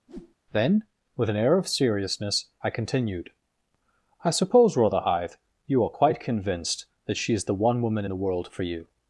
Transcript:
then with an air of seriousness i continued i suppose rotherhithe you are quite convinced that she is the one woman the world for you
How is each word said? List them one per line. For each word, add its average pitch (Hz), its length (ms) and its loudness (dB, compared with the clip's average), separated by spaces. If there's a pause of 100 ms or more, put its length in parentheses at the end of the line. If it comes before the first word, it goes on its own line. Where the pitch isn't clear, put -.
(500)
then 156 340 2 (300)
with 107 140 0
an 104 80 -2
air 127 220 4
of 185 80 -4
seriousness 104 800 -2 (160)
i 110 80 -2
continued 110 640 -4 (920)
i 170 60 2
suppose 202 440 4
rotherhithe 92 600 2 (320)
you 131 160 2
are 92 80 0
quite - 320 2
convinced 95 640 -4 (220)
that 107 100 -2
she - 160 -2
is 101 140 -2
the 104 80 0
one 117 280 0
woman 110 260 -2
the 92 120 -6
world 92 260 -2
for - 160 -8
you 85 240 -6 (240)